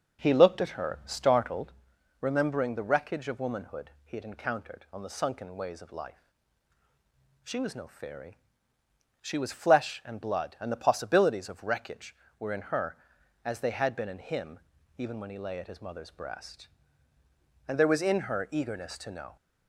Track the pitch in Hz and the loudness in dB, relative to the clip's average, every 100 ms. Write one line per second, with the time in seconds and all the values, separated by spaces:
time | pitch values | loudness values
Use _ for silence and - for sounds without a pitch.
0 | _ _ 151 131 180 - - - 82 - | _ _ 4 10 10 8 -4 -2 -4 -6
1 | - - 135 123 - 90 147 - _ _ | -10 2 6 4 4 -6 -8 -14 _ _
2 | _ _ 135 143 147 143 123 113 104 143 | _ _ 0 2 2 0 -2 -2 2 0
3 | - 156 135 117 127 107 85 76 73 - | 2 -6 -6 -4 -4 -6 -8 -12 -12 -20
4 | _ 113 107 101 131 117 - - - 98 | _ -10 -10 -6 -4 -4 -8 -18 -14 -12
5 | 98 - 139 127 92 92 92 85 85 80 | -12 -4 -4 -4 -10 -8 -8 -8 -12 -10
6 | 71 - _ _ _ _ _ _ _ _ | -10 -14 _ _ _ _ _ _ _ _
7 | _ _ _ _ - 247 254 123 80 - | _ _ _ _ -8 -4 -4 -6 -12 -12
8 | 73 71 69 - _ _ _ _ _ _ | -12 -10 -14 -18 _ _ _ _ _ _
9 | _ _ - 151 127 - 170 156 - - | _ _ -4 -2 -2 0 8 8 8 -10
10 | - 113 110 92 78 - 117 113 - - | -10 -8 -2 -2 -2 -6 -6 2 2 2
11 | 104 180 185 107 92 90 101 117 - - | 4 6 6 2 -8 -8 -2 -2 -4 -14
12 | - _ - _ 107 101 92 139 85 - | -16 _ -20 _ -6 -6 -2 -2 -2 -8
13 | _ _ _ _ 117 117 123 110 135 117 | _ _ _ _ -8 -2 -2 0 0 0
14 | 104 92 - 151 80 82 _ _ _ - | -6 -8 -6 -6 -6 -14 _ _ _ -8
15 | 117 117 101 98 98 92 87 90 98 85 | -6 -6 -8 -8 -6 -8 -8 -10 -10 -10
16 | 80 - 69 - - - - _ _ _ | -14 -12 -10 -10 -14 -20 -20 _ _ _
17 | _ _ _ _ _ _ - 135 156 156 | _ _ _ _ _ _ -4 4 6 6
18 | 185 196 123 104 98 156 120 101 85 - | 4 2 0 -4 -2 -4 -4 -6 -8 -12
19 | - 90 65 - _ _ | -12 -12 -14 -18 _ _